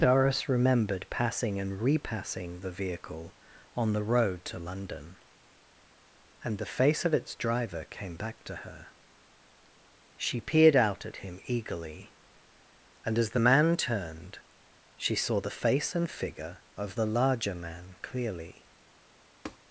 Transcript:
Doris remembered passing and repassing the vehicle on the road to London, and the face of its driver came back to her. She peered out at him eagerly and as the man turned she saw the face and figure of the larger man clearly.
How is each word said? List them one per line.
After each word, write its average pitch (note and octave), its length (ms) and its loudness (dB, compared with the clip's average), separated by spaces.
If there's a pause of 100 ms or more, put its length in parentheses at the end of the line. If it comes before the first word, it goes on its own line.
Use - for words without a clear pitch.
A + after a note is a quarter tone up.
Doris C3+ 480 4
remembered A#2+ 640 4
passing A2+ 480 -2
and G2 200 -4
repassing G#2 800 -2
the F#2+ 100 -4
vehicle F2 640 -6 (400)
on A2+ 180 2
the G#2+ 100 0
road G#2 420 0
to - 120 -8
London, F2 600 -8 (1300)
and A2 140 -2
the G#2 80 -4
face C#3+ 400 2
of D#3+ 80 2
its - 220 -2
driver A#2 480 -2
came E2+ 340 -10
back A2 260 -8
to F#2 120 -8
her. E2 340 -14 (1300)
She - 240 -4
peered D#3 340 8
out A2 300 4
at - 140 -10
him F2+ 280 -10
eagerly F2 680 -6 (920)
and A2 100 2
as A2+ 140 2
the - 80 0
man C#3 400 6
turned F2 640 -4 (560)
she - 180 -2
saw G#2+ 260 0
the G2 100 -4
face - 440 0
and E3+ 160 0
figure E2 480 -6 (180)
of G2+ 200 -6
the A2+ 100 2
larger A#2 480 2
man F2 480 -10
clearly. F#2 640 -6 (1040)